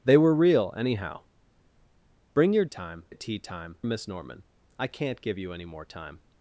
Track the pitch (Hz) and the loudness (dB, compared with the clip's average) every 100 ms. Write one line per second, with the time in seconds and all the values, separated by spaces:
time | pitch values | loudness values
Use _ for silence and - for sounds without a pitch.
0 | 123 147 160 156 175 147 92 101 123 107 | 8 6 8 6 6 4 2 -2 -2 -2
1 | 90 - _ _ _ _ _ _ _ _ | -6 -12 _ _ _ _ _ _ _ _
2 | _ _ _ 139 175 214 180 - 87 85 | _ _ _ 2 4 2 0 -6 -12 -14
3 | 82 - - 107 - 87 82 85 117 113 | -18 -14 -8 -8 -8 -12 -12 -10 -6 -6
4 | - 92 69 71 _ _ _ - 131 - | -8 -10 -12 -18 _ _ _ -10 -10 -6
5 | 139 123 113 95 92 87 85 80 78 - | -8 -6 -6 -6 -8 -10 -12 -14 -16 -16
6 | 78 73 _ _ | -16 -18 _ _